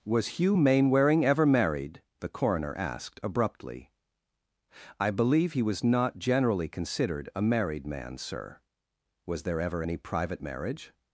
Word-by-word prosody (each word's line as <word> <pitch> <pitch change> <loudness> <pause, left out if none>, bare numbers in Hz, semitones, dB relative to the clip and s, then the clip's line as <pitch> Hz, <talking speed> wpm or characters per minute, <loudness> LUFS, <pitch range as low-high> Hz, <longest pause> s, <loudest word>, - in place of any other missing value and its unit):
"Was 110 +4 -1
Hugh 190 +3 +4
Mainwaring 135 +1 +5
ever 145 +3 +5
married?" 80 - +2 0.2
the - - -6
coroner 75 -2 -1
asked, - - -7
abruptly. 65 -1 -4 1.1
"I 100 +1 +2
believe 150 - +2
he 130 - +1
was 105 -4 -2
not 125 +1 +2
generally 120 -10 +1
considered 75 -1 -4
a 100 - -4
married 105 - 0
man, 65 -3 -9
sir." - - -9 0.7
"Was 85 -2 -5
there 85 -2 -3
ever 85 -1 -3
any 85 +1 -4
private - - -5
marriage?" - - -7
110 Hz, 140 wpm, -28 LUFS, 80-135 Hz, 1.1 s, Mainwaring